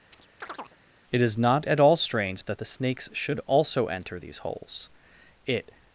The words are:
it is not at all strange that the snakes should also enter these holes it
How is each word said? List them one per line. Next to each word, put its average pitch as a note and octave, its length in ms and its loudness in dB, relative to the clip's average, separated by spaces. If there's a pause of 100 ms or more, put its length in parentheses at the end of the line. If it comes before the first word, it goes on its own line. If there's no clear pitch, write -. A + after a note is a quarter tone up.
(1120)
it B2 100 2
is A2+ 160 2
not A#2+ 300 2
at D3 120 2
all D3 160 8
strange G2 500 -2
that G#2 140 -6
the A2 80 -8
snakes - 480 -4
should - 340 -4
also C#3 400 2
enter F#2 320 -8
these - 220 -12
holes - 500 -10 (580)
it A#2+ 240 -2 (240)